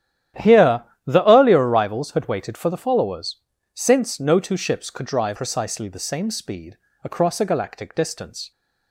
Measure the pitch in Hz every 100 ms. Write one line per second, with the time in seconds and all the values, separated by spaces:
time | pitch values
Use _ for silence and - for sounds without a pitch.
0 | _ _ _ - 208 226 151 117 _ _
1 | - 160 214 240 269 165 123 113 104 110
2 | 151 - - 101 - 113 175 185 254 247
3 | 107 85 - - _ _ _ - - 269
4 | 226 - 139 180 - 185 - 120 - -
5 | 135 131 107 104 127 - 110 - 104 92
6 | - 143 220 214 - 95 85 - _ _
7 | - - 175 - 202 156 101 - 98 -
8 | 156 - 87 - - _ _ _ _